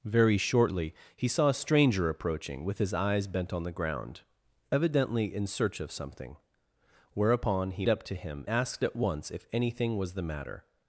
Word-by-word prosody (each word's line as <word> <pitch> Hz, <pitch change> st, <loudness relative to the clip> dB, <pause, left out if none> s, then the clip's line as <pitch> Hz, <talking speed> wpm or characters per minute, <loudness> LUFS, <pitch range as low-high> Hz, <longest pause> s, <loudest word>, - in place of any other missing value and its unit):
Very 110 Hz, -2 st, +5 dB
shortly 95 Hz, -6 st, +2 dB, 0.2 s
he 125 Hz, -, -1 dB
saw 145 Hz, +5 st, +4 dB
a -, -, +4 dB
stranger 130 Hz, -, +4 dB
approaching, 80 Hz, -3 st, -5 dB
with 100 Hz, +2 st, -4 dB
his 105 Hz, -2 st, 0 dB
eyes 100 Hz, 0 st, +1 dB
bent 95 Hz, -1 st, -4 dB
on 85 Hz, -2 st, -3 dB
the 90 Hz, -, -5 dB
ground, 80 Hz, -8 st, -5 dB, 0.5 s
evidently 135 Hz, -, +2 dB
in 100 Hz, 0 st, -2 dB
search 100 Hz, -, -1 dB
of -, -, -7 dB
something; -, -, -10 dB, 0.8 s
whereupon 105 Hz, -3 st, +2 dB
he 95 Hz, +1 st, -5 dB
up 110 Hz, -3 st, +3 dB
to 95 Hz, -, -7 dB
him 75 Hz, -5 st, -9 dB
asked 120 Hz, +3 st, 0 dB
at -, -, 0 dB
once 75 Hz, 0 st, -2 dB
if -, -, -10 dB
anything 120 Hz, -1 st, 0 dB
was 95 Hz, -2 st, -4 dB
the 90 Hz, -3 st, -4 dB
matter. 75 Hz, -4 st, -8 dB
100 Hz, 175 wpm, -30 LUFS, 85-120 Hz, 0.8 s, Very